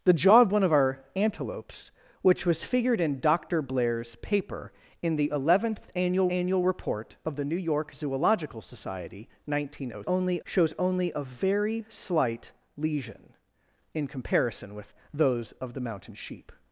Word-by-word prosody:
The 180 - +7
jaw 195 +8 +9
of 225 -6 +5
one 210 -1 +3
of 180 -4 +3
our 135 -2 +3
antelopes, 215 - -3 0.3
which 185 -1 +5
was 170 -3 +1
figured 250 -2 +1
in 150 -6 0
Doctor 160 +3 +2
Blair's 120 -3 -2
paper 200 - -3 0.3
in 165 -1 +1
the 150 -1 +1
Eleventh 180 +10 +1
Annual 180 0 +2
Annual 180 0 +1
Report 180 -12 -2
of 160 -3 -4
the 145 - -2
New 160 +5 -1
York 155 -4 -2
Zoological 150 - 0
Society 95 +2 -8 0.2
(nineteen 145 -3 -4
oh 105 -2 -10
only) 180 -1 +1
shows 165 -4 +2
only 180 -1 +1
a 145 - -3
very 205 - -1
slight 135 - -1 0.2
lesion, 145 -6 -4 0.6
in 150 -3 -2
comparison 120 -6 -1
with 105 -1 -13 0.2
those 125 -7 +1
of 125 -2 -9
the 130 - -6
mountain 115 -6 -7
sheep. - - -11
155 Hz, 155 wpm, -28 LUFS, 130-185 Hz, 0.6 s, jaw